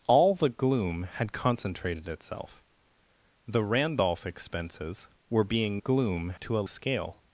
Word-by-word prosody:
All 195 +3 +9
the 160 -6 +3
gloom 110 -9 0
had 115 -3 -2
concentrated 95 -10 -2
itself. 80 - -10 0.8
The 115 -2 +2
Randolph 120 - +2
expenses 85 0 -7 0.2
were 110 -2 +4
being 105 -1 0
gloom 100 -7 0
to 115 -3 -1
a 105 - 0
scale. - - -3
110 Hz, 125 wpm, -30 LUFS, 90-125 Hz, 0.8 s, All